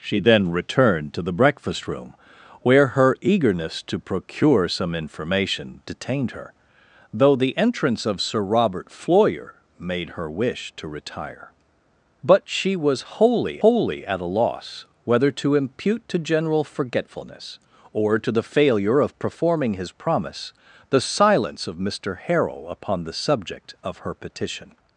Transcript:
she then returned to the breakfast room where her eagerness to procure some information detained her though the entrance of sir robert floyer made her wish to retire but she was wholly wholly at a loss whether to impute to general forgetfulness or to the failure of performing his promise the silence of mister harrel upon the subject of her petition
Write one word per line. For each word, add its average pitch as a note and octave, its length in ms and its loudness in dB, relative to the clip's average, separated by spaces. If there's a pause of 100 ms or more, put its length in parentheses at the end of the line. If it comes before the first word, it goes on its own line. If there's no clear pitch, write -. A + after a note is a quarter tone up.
she G#2 160 -2
then G2+ 300 6
returned E2+ 640 2
to - 80 -6
the F2 180 -4
breakfast C3 480 0
room C2 280 -8 (480)
where C3+ 260 6
her C3 320 2
eagerness A#2 640 0
to - 180 -6
procure G2+ 720 2
some E2+ 260 -4
information D#2+ 880 -4
detained B2 480 -6
her - 220 -14 (580)
though C3+ 240 4
the B2+ 220 -2
entrance E3 480 0
of G2+ 160 -2
sir - 180 -2
robert G2+ 500 0
floyer C#3 680 0 (220)
made F2 340 -6
her D#2+ 180 -8
wish G#2 480 -4
to E2 100 -12
retire - 640 -12 (720)
but F3+ 240 4
she F#3+ 300 -2
was C#3+ 420 -2
wholly F3 420 2
wholly E3 420 2
at F#2+ 160 -2
a F2 120 -4
loss F#2+ 520 -2 (200)
whether B2 260 4
to C#3+ 240 0
impute D3 540 -2
to F3+ 100 -2
general D#3 460 0
forgetfulness - 960 -8 (340)
or G#2+ 260 2
to A#2 140 -2
the A2 100 2
failure B2 560 2
of A#2+ 200 0
performing D3 560 -2
his F#2 180 -8
promise - 600 -4 (360)
the C3 120 4
silence C#3 680 -2
of E2 100 -10
mister F#2+ 360 -6
harrel E2+ 540 -4
upon F2 360 -6
the D#2+ 80 -8
subject - 640 -6 (100)
of F2+ 140 -8
her F2+ 140 -8
petition - 640 -10 (220)